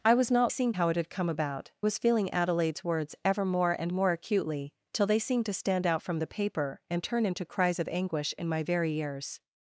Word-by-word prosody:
I 225 +2 +8
was 255 0 +2
not 245 -1 +5
seemed 245 -4 0
how 175 -4 +2
it 165 - 0
had 170 -1 -1
come 180 -3 -2
about; 150 -4 -3
was 210 0 +1
feeling 230 -5 +2
Adelaide's 170 -2 +1
words 160 -3 -2
ever 195 0 +2
more 180 -2 +2
and 170 +1 -3
more 185 0 +3
acutely, 155 -6 -2 0.2
till 205 -3 +3
they 215 +2 +3
seemed 235 0 0
to 205 - -2
stand 185 -1 0
out 165 -2 +2
from 170 -3 -3
the 160 - -1
paper 160 -10 -3
and 175 0 -2
turn 235 -2 +1
into 180 -2 -2
cries 180 -1 +1
of 170 - -2
anguish 170 -4 -1
in 170 - -3
my 160 -1 0
very 170 -1 +1
ears. 140 -2 -5
175 Hz, 230 wpm, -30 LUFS, 160-205 Hz, 0.2 s, I